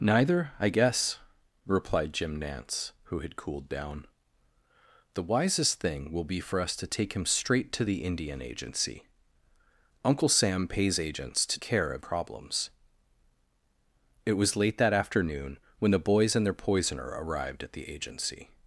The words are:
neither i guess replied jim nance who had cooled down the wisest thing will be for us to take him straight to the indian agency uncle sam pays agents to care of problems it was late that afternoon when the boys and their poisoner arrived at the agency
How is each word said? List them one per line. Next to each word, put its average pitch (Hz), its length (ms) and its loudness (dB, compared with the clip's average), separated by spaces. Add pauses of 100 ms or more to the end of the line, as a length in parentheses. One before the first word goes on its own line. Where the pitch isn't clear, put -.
neither 139 580 4
i 104 100 4
guess - 500 2 (480)
replied 85 440 2
jim 78 240 -4
nance 71 560 -8 (120)
who - 160 -6
had - 160 -10
cooled 71 340 -8
down 73 380 -8 (1040)
the 98 80 -4
wisest 143 580 0
thing 73 320 -4
will 85 120 -2
be 87 160 -4
for 92 200 -2
us 90 180 -2
to 92 100 -8
take - 260 -4
him 90 140 -4
straight - 460 0
to 123 120 -2
the 101 180 0
indian 78 400 -4
agency - 600 -8 (1000)
uncle 143 240 4
sam 92 400 4
pays 98 300 2
agents 76 480 -4
to - 120 -4
care 87 300 0
of 65 140 -8
problems - 720 -6 (1600)
it 110 80 2
was 101 220 2
late 107 220 2
that 110 160 4
afternoon 78 680 0 (200)
when 107 120 6
the 95 80 6
boys 107 340 4
and 110 120 2
their 95 80 2
poisoner 76 560 0
arrived 73 540 -6
at - 100 -14
the - 120 -10
agency - 640 -10 (180)